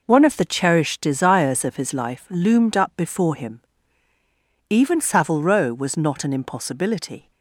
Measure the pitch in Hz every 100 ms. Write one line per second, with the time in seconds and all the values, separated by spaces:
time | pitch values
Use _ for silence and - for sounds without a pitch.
0 | - 254 302 - 180 - 180 170 151 -
1 | 156 139 180 190 139 127 131 - 131 135
2 | 120 123 - 175 185 233 226 202 190 -
3 | 170 - 170 143 117 113 _ _ _ _
4 | _ _ _ _ _ _ _ 214 269 339
5 | - 190 156 156 160 208 131 120 139 -
6 | 151 - 143 135 127 120 - 131 190 208
7 | - 117 _ _